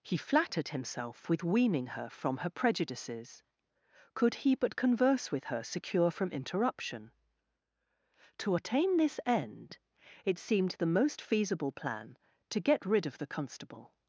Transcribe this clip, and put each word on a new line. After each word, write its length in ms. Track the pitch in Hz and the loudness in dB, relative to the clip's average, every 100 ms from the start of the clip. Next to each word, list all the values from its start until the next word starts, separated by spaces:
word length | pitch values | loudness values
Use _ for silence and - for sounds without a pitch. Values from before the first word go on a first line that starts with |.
He 140 | - 185 | -2 -4
flattered 520 | - 285 339 - 139 | 2 2 2 -4 -4
himself 600 | 131 127 - 120 - - | -6 -6 -8 -8 -10 -2
with 140 | 165 | 0
weaning 440 | 170 214 247 156 127 | 2 2 4 2 -2
her 220 | - 117 | -8 -10
from 280 | - 139 131 | -4 -2 -2
her 120 | 175 | -4
prejudices, 920 | - 240 202 165 131 - 117 120 - _ _ _ _ _ _ _ | 0 0 2 -4 -4 -8 -10 -10 -20 _ _ _ _ _ _ _
could 220 | - 233 | 2 2
he 200 | - 277 | 4 2
but 200 | 262 220 | 2 0
converse 560 | - 254 233 254 247 - | 2 2 4 4 4 0
with 140 | 135 | -6
her 180 | - 120 | -2 -4
secure 480 | 113 175 - 185 170 | -4 -8 -2 2 2
from 200 | - 185 | 2 -4
interruption. 800 | 139 131 185 240 - - 113 107 _ _ _ _ _ _ _ _ _ _ _ - - | -4 -4 0 0 -2 -10 -10 -12 _ _ _ _ _ _ _ _ _ _ _ -20 -6
To 160 | 208 | 0
attain 420 | 175 - 262 381 359 | 0 2 2 4 4
this 240 | 302 - - | 2 0 0
end, 520 | 233 117 - 175 - _ _ - - | 0 0 -12 -16 -18 _ _ -20 -4
it 140 | - 185 | -2 -2
seemed 340 | - 208 185 | 2 2 2
the 140 | - 165 | 0 2
most 360 | 175 285 - | 4 2 -2
feasible 500 | - 214 202 175 139 | -2 0 0 -2 -2
plan 460 | - 135 110 113 123 _ _ _ | -4 -6 -6 -10 -20 _ _ _
to 100 | 180 | -2
get 260 | 175 294 185 | 2 0 2
rid 200 | 214 160 | 0 0
of 120 | - | -6
the 80 | 139 | -8
constable. 680 | - 139 - 127 117 120 _ | -6 -8 -10 -16 -16 -18 _